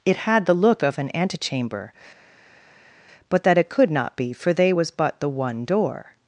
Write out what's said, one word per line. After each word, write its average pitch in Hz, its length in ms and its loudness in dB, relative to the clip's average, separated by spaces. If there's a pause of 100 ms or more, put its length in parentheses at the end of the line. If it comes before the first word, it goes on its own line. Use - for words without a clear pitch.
It 190 120 2
had 220 280 0
the 180 80 4
look 208 300 2
of 139 140 0
an 139 180 -6
antechamber, 123 760 -4 (1400)
but 185 140 0
that 175 160 4
it 170 100 0
could 247 220 2
not 135 260 -4
be, 123 160 -4
for 175 200 -2
they 185 200 2
was 170 200 0
but - 300 -2
the 151 80 -2
one 127 360 -4
door! 175 500 -4 (140)